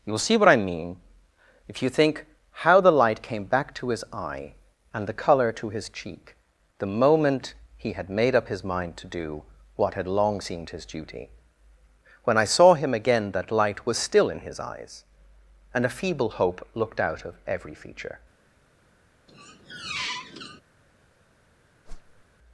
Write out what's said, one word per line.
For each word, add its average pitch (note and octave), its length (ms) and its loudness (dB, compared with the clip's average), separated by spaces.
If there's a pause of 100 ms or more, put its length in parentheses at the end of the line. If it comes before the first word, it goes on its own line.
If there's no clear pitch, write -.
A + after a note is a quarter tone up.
You G#2 60 -6
will G#2+ 140 -2
see A3+ 120 4
what G3+ 120 8
I D#3 80 8
mean F2+ 400 -4 (720)
if - 140 -8
you E3 80 0
think D#3 340 2 (280)
how F3+ 280 6
the F#3 120 8
light A2+ 300 4
came G#2+ 220 -8
back C3 300 -2
to B2 160 -6
his A2+ 220 -2
eye D2 420 -10 (400)
and G#2+ 120 -4
the A2 140 -6
colour C3 320 4
to A2 160 -8
his G#2 220 -8
cheek - 460 -16 (420)
the G2 180 -4
moment C#3 580 2 (220)
he A2 160 -8
had F2+ 160 -8
made A2+ 260 2
up A#2 140 2
his F#2+ 160 -6
mind F2+ 340 -4
to - 80 -18
do D#2 380 -8 (320)
what G2 180 0
had F#2 140 -4
long G2+ 320 0
seemed E2+ 320 -10
his E2 160 -12
duty. D#2 440 -12 (960)
When A2 140 4
I A2 60 4
saw F3 300 8
him C#3+ 200 0
again A2 380 2
that F#2 200 -4
light G#2 340 0
was A#2 120 -2
still F#3 320 2
in D#2 100 -8
his F2+ 200 -12
eyes, A#1+ 440 -14 (720)
and B2 120 0
a - 140 -6
feeble D3 300 -2
hope F#2 440 -2
looked A2+ 260 -4
out E2+ 240 -2
of F2 220 -14
every E2 280 -8
feature. - 460 -16 (4000)